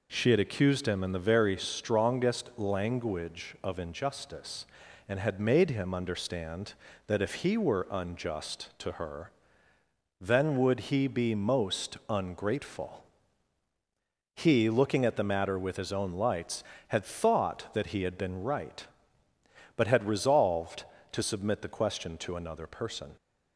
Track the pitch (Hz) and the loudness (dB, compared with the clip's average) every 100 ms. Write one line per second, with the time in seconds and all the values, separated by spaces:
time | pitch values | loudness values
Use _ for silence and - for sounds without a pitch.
0 | _ - 127 110 92 - 139 135 117 101 | _ 2 4 6 4 4 4 4 0 -2
1 | 92 95 90 113 104 92 - - - 110 | -2 -2 4 4 4 0 -4 -8 2 4
2 | 113 127 123 120 - - 101 98 107 127 | 4 2 0 0 -10 -6 -2 0 0 -2
3 | 117 92 85 85 - - 98 90 85 85 | -2 -4 -6 -10 -16 -8 -6 -4 -6 -4
4 | 139 - - 78 - - - - - - | -6 -6 -12 -12 -12 -14 -14 -20 -20 -20
5 | - 98 107 95 107 147 185 113 90 92 | -8 -2 -2 0 4 4 4 0 -2 -4
6 | 90 87 - 90 80 85 104 - - - | -4 -6 -6 -6 -6 -8 -10 -14 -20 -20
7 | - 104 95 - 170 226 185 98 - 98 | -2 0 0 0 0 2 2 0 0 -4
8 | 87 87 85 76 - - - _ 92 - | -6 -6 -6 -6 -8 -12 -14 _ -8 -6
9 | 80 73 85 _ _ _ _ _ _ _ | -8 -8 -14 _ _ _ _ _ _ _
10 | _ _ 92 123 156 131 127 123 - 139 | _ _ 2 4 4 4 4 2 0 0
11 | 135 117 120 107 101 135 98 - - - | 2 2 0 2 2 2 0 -4 -8 -12
12 | - 104 92 90 101 143 - - - - | -4 -2 -2 -4 -2 -2 -4 -10 -10 -10
13 | - _ _ _ _ _ _ _ _ _ | -20 _ _ _ _ _ _ _ _ _
14 | _ _ _ - 170 131 110 113 139 143 | _ _ _ 2 6 6 6 4 4 4
15 | 120 - 101 98 98 95 92 92 92 98 | 2 0 0 0 0 0 -2 -4 -4 -4
16 | 98 87 120 90 85 - - - _ 107 | -4 0 0 0 -6 -10 -12 -20 _ -2
17 | - - 226 220 92 - - 110 101 104 | -2 2 4 4 2 -2 -4 -4 -2 -2
18 | 90 90 92 92 104 139 80 - - _ | -2 -2 -6 -4 -4 -6 -6 -14 -20 _
19 | _ _ _ _ _ - - - 107 120 | _ _ _ _ _ -20 -12 0 4 4
20 | 104 104 131 147 101 82 85 - - - | 4 0 4 6 4 2 -4 -14 -16 -20
21 | _ - 107 104 104 101 92 - 107 - | _ -6 -4 -2 -2 -2 -4 -2 -2 0
22 | 90 82 - 87 85 80 80 - 113 - | -8 -8 -8 -8 -8 -10 -12 -8 -8 -8
23 | 71 - _ _ _ | -14 -18 _ _ _